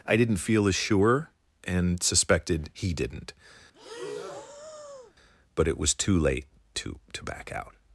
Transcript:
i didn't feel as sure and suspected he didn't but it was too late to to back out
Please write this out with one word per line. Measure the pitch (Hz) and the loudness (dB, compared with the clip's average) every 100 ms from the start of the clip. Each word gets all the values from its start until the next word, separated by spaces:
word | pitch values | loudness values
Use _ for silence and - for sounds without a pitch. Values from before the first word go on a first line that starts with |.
i | - 110 | 2 2
didn't | 120 98 | 4 2
feel | - 110 101 | 2 4 4
as | |
sure | 92 - 101 107 131 160 _ _ _ | 2 2 4 4 4 -2 _ _ _
and | - 90 87 87 | -2 0 2 0
suspected | - - - 87 - 82 76 | 2 2 4 2 2 -2 -2
he | - 98 | -6 -4
didn't | 69 64 - - - - - - _ - 466 403 427 381 370 508 587 622 605 587 554 466 _ - _ _ | -2 -4 -6 -14 -18 -20 -20 -20 _ -16 -12 -10 -10 -10 -14 -16 -18 -18 -18 -18 -18 -20 _ -20 _ _
but | - 80 | 0 0
it | - | 2
was | 85 | -2
too | - - 90 | 0 2 4
late | 73 64 - _ _ - | 4 0 -8 _ _ -10
to | - - _ | -10 -14 _
to | - | -12
back | - - - | -12 -12 -10
out | - 50 - _ | -12 -12 -20 _